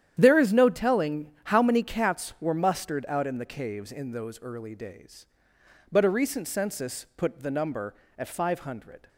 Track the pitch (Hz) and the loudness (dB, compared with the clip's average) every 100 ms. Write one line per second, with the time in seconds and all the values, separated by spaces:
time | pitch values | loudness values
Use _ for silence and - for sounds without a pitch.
0 | _ - 233 311 233 226 254 170 233 240 | _ 6 8 8 6 6 4 4 0 2
1 | 151 151 151 _ - 214 240 233 233 226 | 0 -4 -8 _ 2 4 4 2 0 -2
2 | 214 170 - - 160 160 185 180 - 143 | -2 -2 -10 -6 -4 2 0 0 -4 -6
3 | 123 143 139 127 120 - 123 104 104 123 | -4 -4 -4 -6 -8 -8 -8 -8 -10 -10
4 | 135 117 113 113 123 117 113 107 107 - | -8 -8 -8 -10 -12 -10 -12 -12 -12 -14
5 | - - _ _ _ _ _ _ _ 196 | -20 -20 _ _ _ _ _ _ _ 4
6 | 196 214 277 247 170 202 202 - 127 - | 4 2 -2 -4 -6 -4 -4 -6 -8 -10
7 | - - 170 123 139 143 156 117 104 _ | -16 -6 -6 -4 -6 -4 -4 -4 -8 _
8 | _ - 127 - 175 175 147 117 - - | _ -12 -10 -4 -2 -2 -6 -12 -14 -20
9 | _ | _